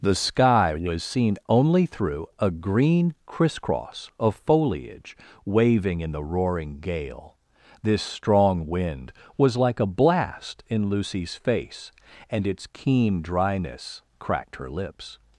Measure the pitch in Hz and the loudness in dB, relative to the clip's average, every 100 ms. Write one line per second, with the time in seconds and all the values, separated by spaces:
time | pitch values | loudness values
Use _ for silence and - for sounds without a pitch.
0 | 98 92 - - 131 117 90 78 87 82 | 2 0 -2 2 4 6 4 0 -2 -4
1 | - 127 117 101 - 117 151 180 175 - | -4 0 2 0 2 4 4 4 2 -2
2 | 92 73 82 _ 104 82 92 101 147 170 | -4 -4 -8 _ -2 -2 -2 2 4 4
3 | 175 - - - 160 - - 67 - - | 2 -2 -18 0 0 0 -4 -4 -4 -16
4 | - - 113 - - 156 147 95 120 98 | -18 -2 -2 0 2 2 2 -4 -8 -18
5 | - - - - - 104 117 117 95 85 | -20 -20 -20 -14 -2 4 4 4 2 -2
6 | 82 76 76 87 90 87 76 73 80 85 | -4 -6 -4 -2 0 -2 -6 -8 -6 -6
7 | 69 62 - _ _ _ _ - 107 104 | -8 -12 -18 _ _ _ _ -6 0 0
8 | - - - 101 101 90 78 90 87 69 | -2 -6 2 6 6 2 -4 -4 -4 -6
9 | 64 _ - - 139 120 127 117 101 90 | -14 _ -16 2 2 4 0 0 -2 2
10 | 151 180 90 - - - _ 110 101 101 | 2 2 -4 -10 -16 -18 _ -2 0 -2
11 | 98 98 87 - - 110 - - - _ | -4 -6 -8 -6 -2 -2 -4 -16 -20 _
12 | _ - - 110 98 95 - - - 131 | _ -20 -6 -4 -2 -4 -10 -6 0 2
13 | 113 92 80 90 95 98 80 62 - - | 2 0 -2 0 0 0 -4 -8 -16 -18
14 | _ _ - 80 - - 65 76 95 - | _ _ -4 -4 -4 -12 -8 -8 -8 -10
15 | - - _ | -20 -20 _